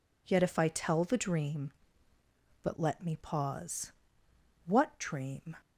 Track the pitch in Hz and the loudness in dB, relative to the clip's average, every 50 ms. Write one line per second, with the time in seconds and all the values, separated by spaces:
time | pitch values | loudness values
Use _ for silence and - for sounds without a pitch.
0 | _ _ _ _ _ - 196 185 180 180 - - 165 160 - - - - 160 160 | _ _ _ _ _ 2 4 4 4 4 4 2 2 2 0 -2 0 2 2 2
1 | 175 - 254 - - 202 175 160 147 143 156 147 139 143 _ _ _ _ _ _ | 2 2 0 -2 0 0 0 0 0 -2 -4 -4 -6 -8 _ _ _ _ _ _
2 | _ _ _ _ _ _ _ _ _ _ - _ _ - - - 165 156 - - | _ _ _ _ _ _ _ _ _ _ -20 _ _ -4 -2 0 0 0 0 -2
3 | 185 170 156 - - - - 151 139 139 135 - 175 170 - - - - - _ | -4 -6 -6 -6 -6 -4 -2 -2 0 -2 -4 -6 -8 -8 -8 -8 -8 -10 -14 _
4 | _ _ _ _ _ _ _ _ _ _ _ _ _ 170 196 247 302 - - _ | _ _ _ _ _ _ _ _ _ _ _ _ _ 4 4 4 4 4 -2 _
5 | - - 165 139 131 135 135 139 _ 165 156 - _ _ _ | -8 -6 -6 -6 -6 -8 -8 -10 _ -14 -14 -14 _ _ _